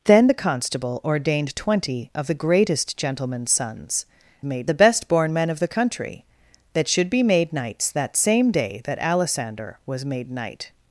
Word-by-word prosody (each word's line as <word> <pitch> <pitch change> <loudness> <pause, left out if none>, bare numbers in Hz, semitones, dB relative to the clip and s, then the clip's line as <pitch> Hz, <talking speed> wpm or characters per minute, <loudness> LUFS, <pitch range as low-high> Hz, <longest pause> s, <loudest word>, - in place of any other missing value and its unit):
Then 220 +4 +9
the 275 - +6
Constable 130 - -3
ordained 150 -2 -1
twenty 150 - -2
of 150 -2 -5
the 165 - 0
greatest 165 - +2
gentlemen's 130 -4 -4
sons, 110 -4 0 0.4
made 135 +2 -3
the 165 - +1
best 225 +7 +6
born 160 -2 +2
men 165 0 0
of 160 - -5
the 175 - 0
country, 230 +7 -3 0.5
that 160 -2 0
should 180 0 +2
be 250 0 +2
made 170 -8 +3
knights 120 -7 -2
that 145 -3 -4
same 235 +4 +5
day 100 - -2
that 145 - -5
Alisander 135 -11 -2
was 130 0 -7
made 125 -3 -7
knight. 120 -4 -9
150 Hz, 170 wpm, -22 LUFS, 130-180 Hz, 0.5 s, Then